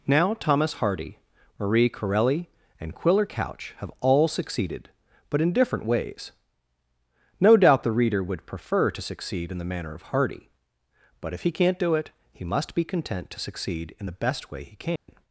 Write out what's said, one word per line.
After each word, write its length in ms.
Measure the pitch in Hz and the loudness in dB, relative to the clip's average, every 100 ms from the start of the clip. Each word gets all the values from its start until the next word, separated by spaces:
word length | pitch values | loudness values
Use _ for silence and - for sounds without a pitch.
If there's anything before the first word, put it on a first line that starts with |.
| - | 2
Now 260 | 143 185 | 2 2
Thomas 400 | 220 156 143 156 | 0 0 2 0
Hardy, 460 | - 110 95 78 - _ _ _ _ | 0 -2 -2 -8 -12 _ _ _ _
Marie 280 | 101 113 120 | 2 4 2
Corelli, 640 | - 98 104 120 156 175 _ _ _ | 0 0 2 2 0 -6 _ _ _
and 160 | 82 | -12
Quiller 320 | - 165 196 208 | -2 2 2 0
Couch 480 | - 78 - - - | -4 -4 -6 -16 -10
have 140 | 98 - | -12 -2
all 280 | 131 135 156 | 2 4 2
succeeded, 640 | - 156 - 90 71 - _ _ _ _ | -2 -4 -4 -4 -6 -10 _ _ _ _
but 140 | 147 | 0
in 100 | 165 | 2
different 320 | 185 254 101 | 2 0 0
ways. 480 | 110 117 62 - - _ _ _ _ _ _ _ _ _ _ _ | 0 0 -2 -10 -18 _ _ _ _ _ _ _ _ _ _ _
No 200 | 190 226 | 6 8
doubt 260 | 175 135 | 8 6
the 80 | 120 | 4
reader 320 | 110 117 98 | 2 2 2
would 220 | 92 90 - | -2 -6 -8
prefer 440 | 90 - 196 123 | -14 -2 0 0
to 100 | - | -2
succeed 500 | - 92 - 92 85 | -10 -10 -6 -6 -4
in 60 | 90 | -6
the 60 | |
manner 300 | 87 90 80 | -4 -6 -6
of 100 | 78 | -12
Hardy, 460 | - 131 120 - _ _ _ _ _ _ _ _ | -4 -2 0 -4 _ _ _ _ _ _ _ _
but 140 | 82 | -8
if 80 | 87 | -4
he 100 | 175 | -4
can't 280 | - 175 185 | 2 0 2
do 160 | 175 156 | 0 0
it, 160 | 156 _ _ | -2 _ _
he 120 | - 85 | -10 -2
must 280 | 110 - | -2 -2
be 100 | - | -4
content 460 | 165 180 - 95 87 | -2 -4 -2 -6 -6
to 80 | - | -12
succeed 540 | - - - 82 82 - | -12 -8 -6 -6 -6 -8
in 60 | |
the 80 | 98 | -10
best 400 | 87 120 143 - | -4 -4 -4 -12
way 120 | 69 | -12
he 120 | - | -14
can. 420 | 104 165 175 - _ _ | -12 -8 -8 -10 _ _